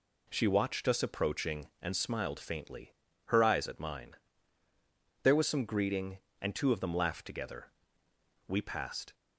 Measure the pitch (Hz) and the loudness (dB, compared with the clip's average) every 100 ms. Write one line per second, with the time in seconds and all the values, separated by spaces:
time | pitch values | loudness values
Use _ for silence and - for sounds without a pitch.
0 | _ _ _ - 107 98 127 - - 120 | _ _ _ 0 4 4 2 0 0 0
1 | 120 - 78 78 82 76 76 _ 92 95 | -2 0 0 0 -4 -4 -8 _ -4 -4
2 | - 113 87 71 - 80 - - 117 _ | -2 -2 -2 -4 -6 -8 -8 -14 -14 _
3 | _ _ - 113 110 90 - - 78 69 | _ _ 2 4 6 4 0 -6 -6 -6
4 | 58 - _ _ _ _ _ _ _ _ | -12 -20 _ _ _ _ _ _ _ _
5 | _ _ 131 151 151 147 110 104 98 98 | _ _ 4 6 2 -2 0 0 2 0
6 | 95 95 _ _ 101 - 139 104 95 85 | -4 -10 _ _ -4 0 2 2 0 0
7 | 85 - - 73 67 62 - _ _ _ | 0 -2 -10 -8 -8 -10 -14 _ _ _
8 | _ _ _ _ - 98 - 80 65 - | _ _ _ _ -4 -2 -2 -6 -6 -8
9 | - _ _ | -12 _ _